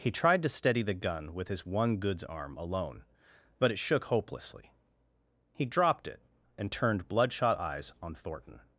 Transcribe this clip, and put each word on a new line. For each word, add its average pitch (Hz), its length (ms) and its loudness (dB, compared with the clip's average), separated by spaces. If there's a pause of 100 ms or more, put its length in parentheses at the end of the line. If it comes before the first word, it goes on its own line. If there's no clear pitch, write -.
He 127 80 0
tried 175 320 4
to 156 80 0
steady 120 320 2
the 101 140 0
gun 82 360 -4
with 90 160 -6
his 92 160 -4
one 107 340 2
goods 95 260 -2
arm 71 340 -10
alone, 82 460 -4 (560)
but 127 100 6
it 107 80 0
shook - 280 0
hopelessly. - 680 -4 (800)
He 143 140 -2
dropped 165 420 2
it - 140 -12 (340)
and 101 160 -4
turned 107 380 2
bloodshot 117 480 2
eyes 76 340 -6 (100)
on 82 120 -8
Thornton. 78 480 -12 (160)